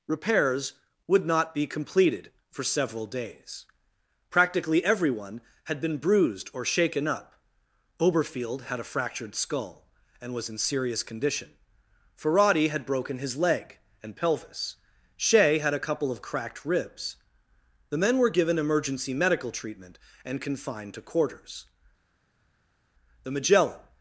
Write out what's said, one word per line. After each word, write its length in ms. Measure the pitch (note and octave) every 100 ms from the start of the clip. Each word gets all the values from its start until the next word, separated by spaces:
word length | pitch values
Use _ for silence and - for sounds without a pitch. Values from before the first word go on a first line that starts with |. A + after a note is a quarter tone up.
| -
Repairs 640 | D#3 G3+ A3 C#3 C3 C#3 - _ _ -
would 180 | F#3+
not 280 | D#3+ E3 D#3+
be 140 | D3 D3
completed 640 | D#3 D3+ F#3+ F3 G2+ - _ _
for 140 | -
several 420 | C3 D3+ B2+ A2+
days. 600 | G#2+ B2+ A2 - - - - _ _ _ _ _ _
Practically 540 | F3 F3 F3 D3 D#3+
everyone 580 | E3+ G#3 E3 A2 G2 A2+ _ _
had 140 | - D3+
been 180 | D#3+ D3
bruised 520 | E3 G#3 D3+ F#2+ -
or 120 | C3
shaken 420 | A#2+ - E3 C#3+ D3+
up; 260 | A2 - _ _ _ _ _ _ _
Oberfield 640 | F3 D#3+ C#3+ C3 A#2 C3+
had 160 | B2 B2+
a 40 |
fractured 520 | A2+ C#3 A#2+ - A2
skull 540 | - - C#3+ G2 - _ _ _ _
and 140 | B2
was 160 | B2 A2+
in 80 | A2
serious 460 | - C#3 B2+ A2+
condition; 480 | - A2+ C#3 - E2+ _ _ _ _ _ _
Ferrati 540 | _ D#3 F3+ G#3 E3 D#3
had 140 | D3+
broken 360 | C3 C3+ B2+ C3
his 180 | C3+ B2
leg 400 | F3 C3 - - _ _
and 140 | A2
pelvis; 600 | G2+ E3+ D3 - - - - _ _ _
Shea 440 | - - A3 D#3+ D#3
had 160 | D3
a 40 | C#3
couple 320 | - D3+ C3+
of 120 | A#2
cracked 420 | - C3+ A#2 -
ribs. 520 | C#3+ F3 A2 - - - _ _ _ _ _ _ _
The 80 | D3+
men 180 | G3+ C4
were 140 | A#3+
given 260 | F3+ E3 E3+
emergency 560 | D3+ D3+ C#3+ C3 -
medical 380 | C3 F3+ E3+ A#2+
treatment 480 | - A2 G2 F#2 - - _
and 160 | C3 C3+
confined 540 | D3 C#3 - A2 G#2
to 60 | G#2
quarters. 680 | - E3+ D#3 - - - - _ _ _ _ _ _ _ _ _ _ _ _ _ _ _
The 80 | B2+
Magellan 480 | C#3 C3 G3 C3+ - - _